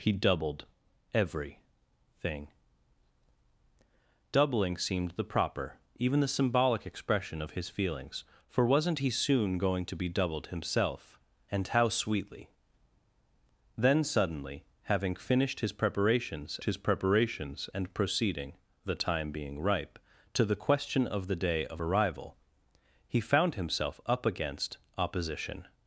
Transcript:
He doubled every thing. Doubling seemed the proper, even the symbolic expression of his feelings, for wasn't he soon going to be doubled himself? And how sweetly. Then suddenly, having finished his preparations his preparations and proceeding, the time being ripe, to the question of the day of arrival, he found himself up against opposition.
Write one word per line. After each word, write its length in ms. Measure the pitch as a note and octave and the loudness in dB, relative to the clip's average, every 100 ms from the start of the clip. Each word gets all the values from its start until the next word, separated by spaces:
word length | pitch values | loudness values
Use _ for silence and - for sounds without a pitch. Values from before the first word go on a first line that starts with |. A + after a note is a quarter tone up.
He 100 | - | 0
doubled 540 | G2 G#2 F2+ D#2 D2 - _ _ _ _ | 2 2 2 -2 -6 -14 _ _ _ _
every 480 | A#2 F2+ D#2 D2 - _ _ _ _ _ _ | -2 0 -4 -8 -12 _ _ _ _ _ _
thing. 280 | E2+ D2+ D2 _ _ _ _ _ _ _ _ _ _ _ _ _ _ _ _ _ _ | -6 -6 -10 _ _ _ _ _ _ _ _ _ _ _ _ _ _ _ _ _ _
Doubling 440 | C#3 D3 A#2+ F2+ F2+ | 2 4 2 0 0
seemed 320 | - F#2 F2+ | -2 -2 -2
the 180 | - G#2 | -4 -2
proper, 480 | - E2 - C2+ - _ | 0 0 -2 -8 -10 _
even 260 | - B2 C#3+ | -4 0 2
the 140 | C#3+ | 0
symbolic 520 | - C3 B2 C3 A2+ - | 0 2 2 2 0 -4
expression 520 | - - G#2 - D#2+ | -10 -2 -2 0 -6
of 120 | D#2 | -6
his 180 | - E2+ | -6 -6
feelings, 540 | - F#2 C#2+ C#2 - - - _ | -2 -2 -2 -8 -12 -14 -20 _
for 180 | - | 2
wasn't 320 | A#2+ C#3+ D#3+ D3+ | 4 4 2 0
he 140 | C3+ | 0
soon 480 | - - C3 G2+ F2+ | 0 2 4 4 2
going 260 | F#2+ F#2 | 2 0
to 100 | F2+ | -2
be 140 | E2 F2+ | -4 -2
doubled 380 | F2+ F2+ D#2 - | 0 0 -2 -6
himself? 720 | F2 - A#2 F2+ C2+ - - _ _ _ | -8 -2 0 0 -2 -14 -20 _ _ _
And 160 | G2+ F#2+ | -4 0
how 220 | A#2+ A#2+ | 2 4
sweetly. 600 | - - G#2+ - - - _ _ _ _ _ _ _ _ _ _ _ _ - | 2 0 -2 -2 -14 -18 _ _ _ _ _ _ _ _ _ _ _ _ 2
Then 260 | B2 D3 | 4 6
suddenly, 640 | D3 - F2+ D#2 C#2 C#2+ _ _ | 4 2 2 0 -8 -10 _ _
having 320 | - G2+ F#2 | -2 0 0
finished 440 | F2+ - B2+ C3+ - | -2 0 2 2 0
his 120 | G#2+ | -4
preparations 880 | - G#2+ G2+ G#2 A#2+ - D2+ D2+ - | 0 -2 2 2 2 -2 -10 -8 -4
his 120 | - G2 | -4 -2
preparations 920 | - G2 F#2+ G#2 A#2 - D2 C#2+ - | 0 2 4 4 2 -2 -8 -8 -8
and 180 | G2 F#2 | -6 -4
proceeding, 640 | - G2 - A2 D2+ C#2 - _ _ | 0 0 2 0 -2 -8 -12 _ _
the 100 | G2 | -6
time 380 | E2+ - E2 D#2 | -2 0 -2 -2
being 280 | D2+ D2 C#2+ | -6 -6 -4
ripe, 380 | F2+ F#2+ D2 - _ _ _ | 0 0 -2 -16 _ _ _
to 120 | - G#2 | 0 2
the 160 | G#2 | 2
question 460 | - C#3+ - C3+ B2 | 2 0 2 0 0
of 180 | G2+ F#2 | -2 -2
the 100 | F2 | -2
day 300 | F2+ E2 C#2 | 0 0 -2
of 160 | D#2+ | -4
arrival, 560 | E2 G2 G2+ C#2 C2+ - _ _ _ _ _ _ _ | 0 2 2 -2 -12 -16 _ _ _ _ _ _ _
he 140 | A#2+ | -2
found 320 | - C#3+ F3 | 2 2 2
himself 440 | G#2+ E2 - D2 - | -2 -4 -2 -4 -4
up 220 | - B2 - | -2 0 0
against 500 | F2+ D2+ C#2+ - - _ - | -2 -6 -4 -10 -10 _ -4
opposition. 680 | F2+ F2+ D#2+ D2 - - - _ | -2 -2 -4 -6 -8 -10 -14 _